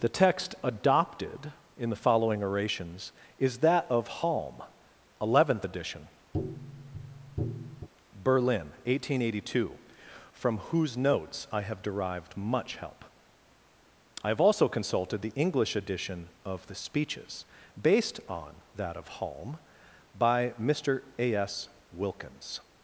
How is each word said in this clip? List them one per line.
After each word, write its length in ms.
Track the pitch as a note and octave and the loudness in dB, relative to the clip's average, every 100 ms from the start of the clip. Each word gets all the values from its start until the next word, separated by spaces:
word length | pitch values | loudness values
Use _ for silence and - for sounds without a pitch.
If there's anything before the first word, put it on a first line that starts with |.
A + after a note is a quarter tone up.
The 80 | A#2 | 0
text 460 | - F#3+ F3 - - | 4 4 4 -6 -4
adopted 880 | C3 A2 C#3+ C#3+ F#3+ - - - D3+ - _ - | -4 2 4 6 4 -4 -8 -8 -12 -14 _ -6
in 140 | A#2 | -4
the 100 | G#2+ | 2
following 400 | C3 A2+ A2+ G#2+ | 6 6 4 2
Orations 680 | G2 G2+ G#2 - E2+ F2 - - - - | 2 0 0 -2 -6 -10 -14 -16 -20 -2
is 220 | C3+ B2 | -2 4
that 260 | D#3 F3 F3 | 6 6 4
of 360 | A#2+ A2 - | 0 0 -2
Halm 440 | E3+ C3+ C#2 B1 - - - _ _ _ | 0 0 -4 -10 -18 -18 -20 _ _ _
(Eleventh 460 | G#2+ C3 D3+ A2+ | 4 6 6 2
Edition, 460 | F#2+ F2+ E2 - D2+ - _ - - - - - - - - - - - - - - - - - _ | -2 -6 -8 -10 -16 -20 _ -4 -4 -8 -14 -16 -14 -14 -14 -16 -10 -4 -4 -4 -12 -14 -16 -18 _
Berlin, 580 | G#2 F#2+ C3 B2 G#2+ D2 - B2 | -2 2 4 4 0 -2 -8 -2
eighteen 360 | C3 - C3 | -2 0 0
eighty 300 | A#2 G#2 - | 0 -2 0
two), 260 | B2+ G#2 - - - - - - | 0 0 -6 -20 -20 -20 -20 -20
from 280 | - B2 A2 | -2 -2 0
whose 360 | - E3 D3+ | 0 0 0
notes 520 | A#2 C3+ A#2 D#2 - - | 2 2 2 0 -12 -4
I 100 | G#2+ | -4
have 200 | G2+ G2 | -4 -4
derived 560 | G#2+ G2+ F#2 F2+ E2 G2 | -4 -2 -2 -4 -8 -6
much 380 | G#2 B2+ - | -2 -2 -4
help. 280 | - - - - _ _ _ _ _ _ _ _ _ _ - | -10 -12 -14 -20 _ _ _ _ _ _ _ _ _ _ -6
I 40 | G#2 | -2
have 120 | A2 | 4
also 300 | F#3 G#3 C3+ | 4 6 2
consulted 540 | A#2 G2+ G2 F2+ G#2 | 2 -2 -2 0 -4
the 100 | A2 | -4
English 420 | C3 E3+ C#3+ A2 | -2 0 2 2
edition 540 | G#2+ F#2 F#2 - F2+ F2 _ | 0 -2 -6 -4 -8 -10 _
of 220 | G2 F#2 - | -8 -8 -10
the 80 | |
Speeches, 720 | F#2+ - D3 D3 - - - - - - - | -14 -4 -4 -2 -6 -12 -16 -16 -20 -20 0
based 380 | D3+ A3 - - - | 4 4 2 -8 -8
on 280 | F2 D2 D2+ - | -8 -8 -18 -16
that 200 | G2+ F#2 | -6 -6
of 140 | E2 D#2+ - | -6 -12 -8
Halm, 400 | F2+ C#2 G2 D#3 - - - - - | -8 -6 -10 -12 -14 -20 -20 -20 -20
by 400 | G2 A#2+ B2 B2 A2+ | 0 2 4 0 0
Mister 440 | A#2 D3 - C3 - - | 0 2 0 -2 -4 -2
A 160 | B2 | 0
S 360 | G#2 G2 - - - _ | 2 0 -4 -12 -18 _
Wilkins. 720 | F2 G2 - C#2 C2 - - _ _ | -4 -4 -4 -14 -14 -14 -14 _ _